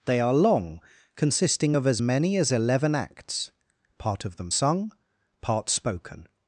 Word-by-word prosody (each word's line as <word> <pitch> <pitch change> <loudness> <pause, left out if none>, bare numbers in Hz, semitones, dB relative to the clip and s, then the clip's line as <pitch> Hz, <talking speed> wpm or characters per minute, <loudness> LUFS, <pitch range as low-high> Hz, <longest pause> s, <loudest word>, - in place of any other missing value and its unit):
They 125 -1 +1
are 120 +1 +2
long, 120 - +2 0.3
consisting 150 -1 +2
of 140 -2 +1
as 130 -3 +2
many 135 +11 +1
as 160 -9 +2
eleven 130 +6 +2
acts, 145 - -5 0.5
part 105 -2 -5
of 95 -5 -9
them 90 -2 -10
sung, 170 - +1 0.5
part - - -2
spoken. - - -3
135 Hz, 150 wpm, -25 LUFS, 120-155 Hz, 0.5 s, are